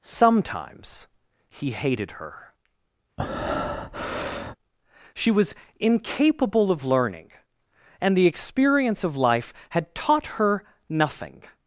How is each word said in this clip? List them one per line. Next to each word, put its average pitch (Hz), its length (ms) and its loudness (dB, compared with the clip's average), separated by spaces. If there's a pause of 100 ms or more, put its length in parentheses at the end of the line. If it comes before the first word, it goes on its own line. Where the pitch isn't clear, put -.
Sometimes - 1040 0 (400)
he - 240 -8
hated 110 400 -2
her. - 420 -16 (2500)
She - 180 0
was 202 240 2 (240)
incapable 226 880 2
of 147 140 0
learning, 123 480 0 (680)
and 196 160 2
the 180 120 6
experience 262 760 2
of 151 120 -2
life 120 380 2 (160)
had 165 260 -2
taught - 420 0
her 202 260 0 (260)
nothing. 147 540 -2 (240)